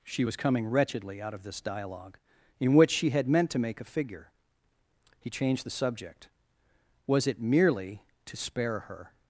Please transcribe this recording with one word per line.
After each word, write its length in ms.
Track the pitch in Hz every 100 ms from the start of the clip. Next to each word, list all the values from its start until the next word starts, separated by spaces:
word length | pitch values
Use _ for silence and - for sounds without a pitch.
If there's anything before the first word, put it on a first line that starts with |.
She 220 | - -
was 120 | 120 -
coming 300 | 143 123 110
wretchedly 560 | 131 139 120 98 98
out 120 | 107
of 100 | 104
this 160 | 101 -
dialogue, 580 | 104 101 98 92 95 - _ _ _ _
in 140 | 127
which 160 | 147 160
she 200 | - 156
had 180 | 139 127
meant 220 | 165 170
to 60 | 135
make 220 | 117 110
a 60 | 120
figure. 460 | 160 135 87 - _ _ _ _ _ _ _ _ _
He 100 | 113
changed 360 | - 135 131
the 60 | 123
subject; 580 | - 127 117 87 - - _ _ _ _ _ _ _ -
was 200 | 139 131
it 140 | 117
merely 640 | 117 143 185 110 92 107 _ _ -
to 100 | -
spare 440 | - - 117 107
her? 320 | - 90 87 _